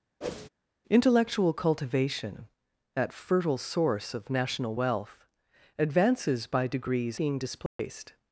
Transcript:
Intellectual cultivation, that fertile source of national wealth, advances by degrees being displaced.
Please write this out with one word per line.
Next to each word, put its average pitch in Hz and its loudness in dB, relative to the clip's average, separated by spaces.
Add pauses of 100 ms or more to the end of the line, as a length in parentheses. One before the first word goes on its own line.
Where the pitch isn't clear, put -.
(880)
Intellectual 233 4
cultivation, 135 -2 (480)
that 127 0
fertile 170 0
source 135 -2
of 117 -8
national 127 -2
wealth, 117 -2 (520)
advances 156 2
by 127 0
degrees 123 -2
being 143 0
displaced. - -10 (180)